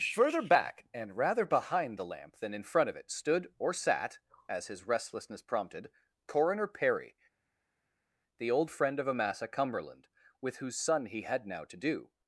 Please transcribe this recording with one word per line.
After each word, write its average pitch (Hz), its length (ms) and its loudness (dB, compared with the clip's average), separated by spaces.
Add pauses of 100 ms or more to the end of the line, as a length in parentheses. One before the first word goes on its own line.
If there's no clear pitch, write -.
Further 302 320 4
back 170 520 2
and 107 220 -8
rather 185 300 2
behind 147 540 2
the 95 80 -4
lamp 78 320 -12
than 104 160 -6
in 104 100 -6
front 147 260 4
of 76 60 -8
it - 160 -14
stood 175 460 -2
or 165 160 0
sat, - 460 0 (280)
as 92 200 -4
his 92 200 -10
restlessness - 540 -2
prompted, 101 500 -6 (360)
Coroner 196 400 2
Perry, 104 480 0 (1200)
the 117 120 0
old 156 200 4
friend 139 300 0
of 135 80 0
Amasa 113 400 0
Cumberland, 87 600 -4 (320)
with 127 180 -4
whose 127 200 -6
son 151 280 0
he 107 160 -6
had 117 240 -2
now 87 180 -6
to - 120 -16
do. 95 340 -4 (180)